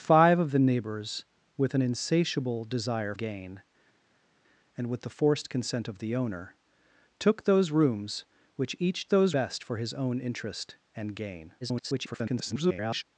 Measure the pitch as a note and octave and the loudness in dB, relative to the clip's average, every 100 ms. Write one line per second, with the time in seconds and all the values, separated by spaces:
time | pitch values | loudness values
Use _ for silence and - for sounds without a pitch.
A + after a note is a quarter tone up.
0 | - D#3+ E3 F3 D#3 C#3 C3 B2 G#2+ G#2+ | 8 8 8 6 4 4 4 4 -2 -8
1 | G#2+ - - _ _ - C3+ C3+ B2+ A#2+ | -8 -10 -14 _ _ -2 0 2 0 -2
2 | - E3 E3+ - B2+ A#2 A2+ B2 A2 A2+ | 0 0 2 -2 -4 -6 -4 -4 -2 -2
3 | G#2 G2+ A2+ G2+ F#2 G2 _ _ _ _ | -4 -4 -6 -6 -12 -14 _ _ _ _
4 | _ _ _ _ _ _ _ - A#2+ A#2+ | _ _ _ _ _ _ _ -8 -6 -4
5 | A#2 - D3 D3 - B2+ A#2 B2 A2 F#2+ | -8 2 2 2 -2 -4 -2 -4 -6 -8
6 | A2 B2 B2 F2+ F#2 _ _ _ _ _ | -4 -2 -2 -6 -10 _ _ _ _ _
7 | _ _ G3+ G#3+ - F#3+ F3 D3+ D3 G#2 | _ _ 2 2 4 4 4 4 4 2
8 | G#2 - - _ _ - C3 - F3 F3 | -4 -10 -12 _ _ -6 -6 0 -2 -2
9 | - G3 F#3+ C#3+ A2 - - A2 A2+ C3+ | 0 4 4 2 -2 -6 -6 -6 -4 -4
10 | C3 B2 B2+ A#2 A2 - - - _ - | -2 -2 -4 -6 -8 -10 -14 -16 _ -10
11 | G#2 G2+ G#2 F2 E2 _ A#2 A#2+ - C3 | -8 -8 -10 -10 -16 _ -6 -6 -4 -6
12 | - A#2+ A2+ A#2+ - A#2 F3 F2+ A2 A#2 | -6 -6 -4 -4 -4 0 0 0 -4 -6
13 | - | -8